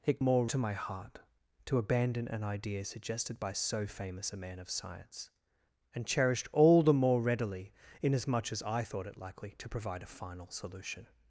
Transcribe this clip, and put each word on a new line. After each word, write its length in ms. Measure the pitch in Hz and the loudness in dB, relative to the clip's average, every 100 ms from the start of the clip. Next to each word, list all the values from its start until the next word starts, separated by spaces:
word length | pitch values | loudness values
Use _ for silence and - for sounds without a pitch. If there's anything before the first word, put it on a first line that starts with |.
It 160 | - 135 | 0 2
more 280 | 131 127 117 | 4 4 4
to 100 | 135 | 0
my 160 | 113 | -2
heart 460 | 98 - 95 92 - - _ _ _ | -4 -6 -8 -10 -16 -20 _ _ _
to 120 | - 131 | 0 0
abandon 500 | 107 123 123 120 117 | 2 2 2 0 -4
an 160 | 110 | -4
idea 420 | 104 104 107 101 | -4 -4 -4 -4
suggested 540 | 95 113 - 113 - 117 | -6 -8 -6 -4 -4 -4
by 140 | 98 | -4
so 320 | 98 - 110 | -2 -2 -2
famous 480 | 101 - 98 92 - | -4 -6 -8 -6 -8
a 40 | 101 | -8
man 200 | 92 92 | -8 -10
of 120 | 92 | -8
science 600 | - 95 90 90 - - _ _ _ _ _ _ | -8 -8 -12 -14 -14 -16 _ _ _ _ _ _
and 140 | 127 117 | -8 -2
cherished 400 | - 127 123 - | 2 2 2 -2
all 300 | 147 156 170 | 8 10 10
the 120 | 156 | 8
more 280 | 143 131 123 | 6 4 4
readily 500 | 117 120 110 95 95 _ - - | 2 0 -2 -4 -10 _ -20 -2
inasmuch 500 | 143 135 135 120 - | 0 2 0 -2 -2
as 120 | 107 | -6
I 200 | 107 117 | -2 -4
thought 220 | 113 101 | -2 -6
it 120 | 95 - | -6 -10
likely 340 | 92 - 101 - | -12 -10 -14 -12
to 100 | 117 | -8
provide 320 | 120 104 90 | -4 -4 -6
a 60 | - | -10
final 420 | - 92 90 87 | -12 -10 -10 -10
solution. 560 | - 90 95 - - - _ _ | -10 -10 -10 -10 -10 -14 _ _